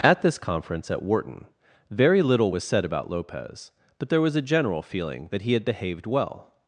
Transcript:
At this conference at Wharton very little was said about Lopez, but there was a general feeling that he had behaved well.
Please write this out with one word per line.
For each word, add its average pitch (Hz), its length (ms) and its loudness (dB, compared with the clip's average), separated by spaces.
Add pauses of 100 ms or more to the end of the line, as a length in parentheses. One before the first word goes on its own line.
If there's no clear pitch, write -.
At 160 200 6
this 165 160 2
conference 82 500 -4
at 82 140 -4
Wharton 82 420 -2 (460)
very 151 320 4
little 117 300 4
was 87 120 -2
said 101 220 0
about 78 240 -4
Lopez, 82 640 -8 (260)
but 135 120 -8
there 160 120 4
was 156 140 0
a 151 80 0
general 131 400 0
feeling 78 480 -6
that 101 100 -2
he 120 120 0
had 113 120 0
behaved 90 400 -4
well. 120 480 -4 (140)